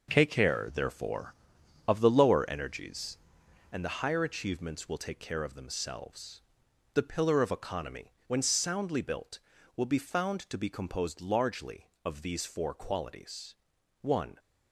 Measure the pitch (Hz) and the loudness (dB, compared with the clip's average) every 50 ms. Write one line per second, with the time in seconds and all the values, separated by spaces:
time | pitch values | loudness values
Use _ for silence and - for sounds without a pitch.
0 | _ - - 143 156 151 - 127 107 82 67 53 53 57 - 73 69 64 - - | _ 4 4 4 4 6 4 4 4 4 4 2 -4 -4 -2 -2 -2 -2 -2 -4
1 | 60 50 55 52 - - - _ _ _ _ _ _ _ _ - _ - 107 104 | -4 -4 -4 -4 -6 -10 -16 _ _ _ _ _ _ _ _ -4 _ 2 4 8
2 | 113 117 117 139 139 127 92 73 - - 73 73 69 67 - - - - - - | 8 8 10 10 8 10 8 6 4 0 -2 -4 -4 -6 -6 -10 -12 -10 -10 -10
3 | - - - _ _ - _ _ _ _ - _ _ - - 95 87 82 - - | -10 -10 -12 _ _ -20 _ _ _ _ -20 _ _ -10 -6 -4 -4 -4 -4 -2
4 | - 143 160 165 165 156 - - - 104 90 80 87 82 78 - - - 80 73 | 0 0 0 0 0 -2 -4 -4 -2 -2 -2 -2 -4 -6 -6 -8 -6 -6 -6 -6
5 | - - - _ - - 82 80 76 71 67 69 65 - - - - 71 65 57 | -6 -8 -10 _ -8 -6 -4 -4 -4 -4 -6 -12 -12 -8 -6 -6 -6 -6 -6 -10
6 | - - _ - - - - - _ _ _ _ _ _ _ _ _ _ _ 143 | -10 -14 _ -16 -16 -16 -18 -20 _ _ _ _ _ _ _ _ _ _ _ 0
7 | 139 - - - 160 160 151 143 123 101 92 - - - 95 87 78 67 65 60 | 0 0 -2 0 2 4 4 4 4 2 0 -6 -4 -6 -6 -6 -6 -6 -10 -12
8 | - - _ _ _ _ 123 131 131 - - - - 170 175 202 202 180 156 127 | -14 -16 _ _ _ _ 0 0 2 2 2 0 0 0 -2 -4 -4 -2 -2 -4
9 | - - 78 65 - _ - - _ _ _ - - _ _ - 123 123 143 135 | -2 -2 -4 -6 -6 _ -18 -18 _ _ _ -20 -20 _ _ -4 0 2 0 0
10 | - - - 180 180 196 202 185 - _ - 101 104 98 - - 95 87 - 95 | 0 -2 -2 -2 0 0 -4 -6 -6 _ -6 -4 -4 -4 -4 -4 -6 -4 -2 -2
11 | 90 85 - - 90 92 104 113 127 123 - - 73 60 50 50 _ _ _ _ | -2 -2 -4 -8 -2 0 2 2 2 2 -2 -6 -12 -12 -12 -14 _ _ _ _
12 | _ 87 76 73 76 90 87 82 - - - 87 82 76 67 - - - 98 90 | _ -6 -6 -4 -6 -4 -4 -4 -6 -6 -4 -4 -4 -4 -4 -6 -4 -2 -2 -2
13 | 71 - - - 50 - - - - - - _ _ _ _ _ _ _ _ _ | -2 -6 -10 -16 -16 -14 -14 -14 -14 -16 -20 _ _ _ _ _ _ _ _ _
14 | - 135 143 104 71 57 50 - _ _ _ _ _ _ | -2 0 0 0 0 -4 -12 -20 _ _ _ _ _ _